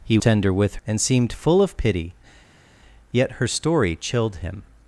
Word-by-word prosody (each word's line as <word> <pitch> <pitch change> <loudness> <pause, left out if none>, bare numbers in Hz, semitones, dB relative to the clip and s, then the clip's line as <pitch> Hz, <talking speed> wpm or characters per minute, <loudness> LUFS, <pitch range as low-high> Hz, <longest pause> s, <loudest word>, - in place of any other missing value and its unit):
He 110 - +2
tender 105 -3 +3
with 100 +1 0
and 110 0 -2
seemed 125 -3 +2
full 170 - +2
of 195 -1 0
pity, 90 -6 -3 1.0
yet 125 +2 +1
her 120 - -2
story 155 - 0
chilled 110 -4 -3
him. 85 -1 -11
110 Hz, 160 wpm, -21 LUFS, 100-130 Hz, 1.0 s, tender